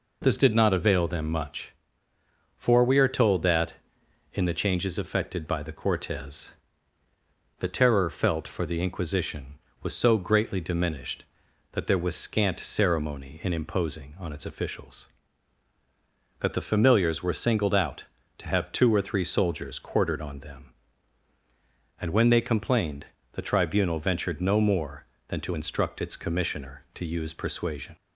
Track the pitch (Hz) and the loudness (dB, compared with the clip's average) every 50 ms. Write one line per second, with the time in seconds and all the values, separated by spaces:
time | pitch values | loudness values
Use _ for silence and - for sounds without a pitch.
0 | _ _ _ _ - 135 120 - 147 127 107 113 113 107 95 90 82 104 95 90 | _ _ _ _ 2 2 4 6 4 4 6 6 4 6 4 4 4 4 4 4
1 | 85 82 90 80 78 78 80 80 73 71 - - - - _ _ _ _ _ _ | 2 0 -2 -2 -2 -2 -2 -2 -4 -4 -8 -14 -14 -14 _ _ _ _ _ _
2 | _ _ _ _ _ _ _ _ _ _ _ _ - - 120 123 123 123 135 139 | _ _ _ _ _ _ _ _ _ _ _ _ 2 4 4 6 6 4 4 4
3 | 135 127 131 - 120 107 95 87 80 90 85 82 85 - - _ _ _ _ _ | 4 4 4 4 4 4 4 4 4 4 4 4 2 0 -4 _ _ _ _ _
4 | _ _ _ _ _ _ - 101 90 87 82 - - 101 92 90 92 95 85 - | _ _ _ _ _ _ -4 -2 0 0 0 0 0 0 0 0 -2 -2 -4 -4
5 | 90 - - 98 82 - - 90 78 - 82 73 76 76 67 - - 101 90 80 | -6 -2 -2 -2 -2 -2 -6 -8 -2 -2 -4 -4 -4 -8 -10 -4 -2 -2 -2 -2
6 | - - 78 69 67 69 71 - - - - _ _ _ _ _ _ _ _ _ | -2 -6 -6 -8 -6 -8 -10 -10 -10 -12 -18 _ _ _ _ _ _ _ _ _
7 | _ _ _ _ _ _ _ _ _ _ _ _ - 90 - - 131 123 113 101 | _ _ _ _ _ _ _ _ _ _ _ _ -6 -6 0 2 4 4 4 4
8 | 92 82 - - - 101 82 82 - - - - 90 78 85 82 87 90 - - | 2 0 -2 0 0 0 0 -2 -4 -8 -6 -4 -4 -2 0 -2 -2 -2 -2 -4
9 | 92 80 95 92 85 - - 73 67 69 69 - _ _ _ _ - 87 - - | -4 0 0 -2 -2 -2 -8 -10 -10 -12 -16 -20 _ _ _ _ -6 -2 0 2
10 | - 120 113 104 92 87 107 107 113 - - 92 80 - 87 85 87 85 78 65 | 4 4 4 2 2 2 2 2 2 0 -4 -4 -2 -2 0 0 0 0 -2 -4
11 | 69 - - - - _ _ _ _ _ _ _ _ _ - 98 90 - 101 90 | -8 -10 -10 -10 -14 _ _ _ _ _ _ _ _ _ -6 -6 0 0 0 2
12 | 85 90 85 - - - - 113 104 98 87 - - - - - 104 90 85 78 | 2 -2 -2 -2 -6 -2 0 2 2 2 0 -2 -6 -4 2 2 4 4 4 2
13 | 76 76 73 69 67 67 71 78 - 95 87 82 78 - - 95 87 80 73 - | 0 -4 -6 -6 -10 -12 -12 -4 -2 -2 0 0 -4 -2 -2 0 0 0 -4 -8
14 | 67 69 73 90 92 80 76 - - 82 - - 87 82 - - - - - - | -12 -14 -12 -10 -8 -8 -6 -6 -8 -8 -4 -4 -6 -4 -4 -10 -14 -14 -16 -16
15 | - _ _ _ _ _ _ _ _ _ _ _ _ _ _ _ _ _ _ _ | -16 _ _ _ _ _ _ _ _ _ _ _ _ _ _ _ _ _ _ _
16 | _ _ _ _ _ _ _ _ - 95 - - - - 110 104 113 135 123 104 | _ _ _ _ _ _ _ _ -4 -2 -2 -4 -2 0 2 4 6 6 6 4
17 | 90 82 80 - - 90 82 - - 123 113 104 104 98 101 98 85 71 - - | 4 2 0 0 -2 -2 -2 0 0 0 2 2 2 2 2 2 0 0 -6 -12
18 | - _ _ _ _ _ _ - - - 95 90 85 - - - 123 117 110 104 | -20 _ _ _ _ _ _ -14 -6 -2 0 0 -2 -2 0 2 4 4 4 2
19 | 95 - - 98 90 - - 110 98 87 82 - 71 67 67 - - - - 110 | 0 0 -2 -2 -2 0 2 2 2 2 0 -4 -8 -8 -10 -12 -12 -2 0 0
20 | 95 82 80 71 78 73 71 67 69 73 69 65 69 - _ _ _ _ _ _ | 2 2 0 -4 -6 -8 -8 -10 -12 -14 -16 -16 -18 -20 _ _ _ _ _ _
21 | _ _ _ _ _ _ _ _ _ _ _ _ _ _ _ _ _ _ _ _ | _ _ _ _ _ _ _ _ _ _ _ _ _ _ _ _ _ _ _ _
22 | - 85 82 107 117 120 120 120 117 - 117 107 - - 131 113 90 78 71 71 | -6 0 2 4 4 6 4 4 4 2 -2 -2 0 0 0 0 0 -2 -6 -8
23 | - - _ _ _ _ - - - - - 98 90 82 87 104 98 87 82 80 | -12 -16 _ _ _ _ -10 -10 -4 0 2 2 2 2 2 2 2 2 0 0
24 | 78 98 90 85 - 92 80 73 90 95 101 110 107 104 101 87 78 69 71 - | 0 -2 -2 0 -2 -4 -4 -2 0 2 2 2 2 2 2 0 -2 -4 -10 -14
25 | _ _ _ _ _ _ 101 82 - - 87 78 76 - - - 92 85 - - | _ _ _ _ _ _ -6 -6 -4 -4 -4 -4 -4 -4 -2 -2 -2 -2 -2 -8
26 | 92 85 - - - 87 85 90 87 - - 76 67 67 69 - _ _ _ - | -6 -6 -6 -6 -4 -2 -2 0 -2 -2 -4 -8 -10 -10 -14 -18 _ _ _ -8
27 | 92 80 82 85 80 78 - - - 90 - - - 85 76 71 - - 82 _ | -6 -4 -4 -4 -4 -4 -6 -6 -6 -6 -4 -4 -4 -6 -6 -6 -10 -14 -16 _
28 | _ _ _ | _ _ _